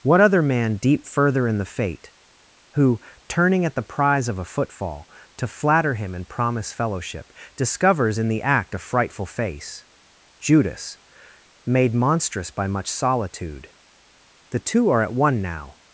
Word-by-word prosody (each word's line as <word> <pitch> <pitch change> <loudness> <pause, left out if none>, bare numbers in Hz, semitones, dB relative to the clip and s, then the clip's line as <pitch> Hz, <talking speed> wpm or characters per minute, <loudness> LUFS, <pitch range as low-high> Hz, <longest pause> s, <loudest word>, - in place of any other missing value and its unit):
What 170 +8 +6
other 200 -3 +7
man 120 -7 +1
deep 135 +8 +2
further 140 -3 +2
in 110 -2 0
the 100 - -3
fate, 85 - -6 0.6
Who, 130 -6 +4 0.3
turning 180 +1 +3
at 160 - -3
the 130 - -2
prize 140 +3 +1
of 95 - -5
a 90 - -7
footfall - - -6 0.3
To - - -4
flatter 150 0 +2
him 105 -5 -7
and 90 0 -10
promise 120 -2 -3
fellowship, 100 -7 -6 0.2
Discovers 130 - +2
in 110 0 0
the 110 -1 -1
act - - +1
a - - -4
frightful - - -2
face 70 - -7 0.5
Judas, 150 -2 +2 0.7
made 125 -1 +3
monstrous 120 - +1
by 100 -1 -4
much 95 -1 -5
solitude! 95 - -3 0.8
The 120 - -2
two 230 -1 +2
are 115 -2 +4
at 110 - -5
one 130 -4 +2
now! 80 -6 -9
120 Hz, 155 wpm, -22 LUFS, 100-145 Hz, 0.8 s, other